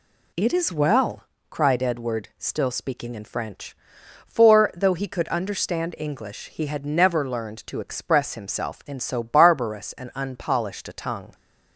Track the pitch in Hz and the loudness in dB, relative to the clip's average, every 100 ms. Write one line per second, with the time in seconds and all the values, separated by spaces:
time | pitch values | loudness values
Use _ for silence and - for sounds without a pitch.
0 | _ _ _ - 220 349 - 160 147 233 | _ _ _ -2 0 0 0 0 4 4
1 | 196 - _ _ _ - 147 127 127 120 | 2 -4 _ _ _ 0 2 2 0 -2
2 | 117 113 - _ - - 131 - - 123 | -2 -4 -6 _ -6 -2 -2 -2 -8 -6
3 | 120 117 107 127 110 - - _ _ - | -8 -10 -8 -6 -6 -10 -16 _ _ -20
4 | - - _ - 226 214 214 175 196 165 | -20 -20 _ 6 8 8 6 2 0 0
5 | 190 - - 175 190 196 - 170 170 - | -4 -2 -2 -2 -2 -4 -2 -2 -2 -4
6 | 151 139 104 - - - 147 147 143 156 | -6 -6 -10 -12 -14 -6 -4 -4 -2 2
7 | 180 165 139 120 113 110 - 123 101 - | 4 2 0 -4 -4 -10 -8 -8 -6 -10
8 | - 156 135 - 98 - 78 - - 139 | 2 2 2 -10 -8 -6 -6 -8 -12 -10
9 | - 123 113 147 170 147 113 107 - - | -4 -4 2 6 6 6 -2 -6 -10 -12
10 | 127 131 135 131 - 131 107 - - - | -10 -8 -8 -8 -2 -2 -2 -8 -14 -10
11 | 131 107 95 - _ _ _ | -6 -6 -10 -20 _ _ _